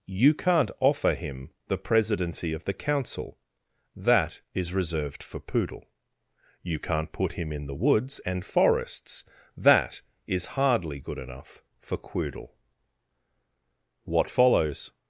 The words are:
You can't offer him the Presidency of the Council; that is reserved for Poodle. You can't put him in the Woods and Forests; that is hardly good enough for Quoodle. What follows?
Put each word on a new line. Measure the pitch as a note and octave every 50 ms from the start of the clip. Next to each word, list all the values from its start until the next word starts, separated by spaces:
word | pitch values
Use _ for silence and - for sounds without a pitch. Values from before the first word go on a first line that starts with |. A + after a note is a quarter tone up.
| _
You | - F#2+ F#2+ A#2+ D3 D#3
can't | - - F3+ F3+ E3 A#2+ - - _
offer | - - D3 - - F2+ D#2
him | C2+ D#2+ D2+ C2+ C2 C2+ D#2 _ _ _
the | - G2
Presidency | F#2 _ - A#2 A2+ G#2+ G2+ A2 F2 F2+ E2+ D#2+ - - E2 D#2
of | D#2 -
the | - G2
Council; | - - - D3 C#3+ B2 - - - B1 - - _ _ _ _ _ _ _ _ _ _ _ _
that | G2 F#2+ A2+ A#2+ G2+ D#2 D2+ - - _ _ _
is | F#2 F2+ E2 F2+
reserved | F#2+ F2+ D#2+ E2 D#2 D2 C#2+ - - -
for | - - D2+
Poodle. | - - - A#2+ G2 - - G1+ - _ _ _ _ _ _ _ _ _ _ _ _ _ _ _
You | _ F#2 D#2+ D2+
can't | - - E2 D#2 D#2+ D#2
put | - - G2 E2+
him | - - E2 D#2
in | D2+ D2 C#2+
the | C#2+
Woods | C#2 D2+ G#2 D3 B2+ A2 B2+ C3 - - -
and | F#2 F#2 F#2 F2
Forests; | - - F3 F#3 E3+ F#2 C2+ A#1 - - - _ - - - - _ - - - _ _
that | - F#2+ C#3 C3+ F#2 C2 - - - _ _ _ _ _
is | - F#2+ F2+ -
hardly | - - C3+ C3+ C#3 B2 G#2+ E2+ D#2+ C#2+ C#2+
good | - - D2 C2+
enough | C2 B1 B1+ C2+ - - - - _ _ _ _
for | - - F#2 -
Quoodle. | - - - F#2+ D#2+ D2 - A#1+ A1+ - _ _ _ _ _ _ _ _ _ _ _ _ _ _ _ _ _ _ _ _ _ _ _ _ _ _ _ _ _ _ _
What | F#2+ E2 E2 D#2+ -
follows? | - - B2+ B2+ A#2 F2+ D#2+ D2+ C#2 - - - _ _ _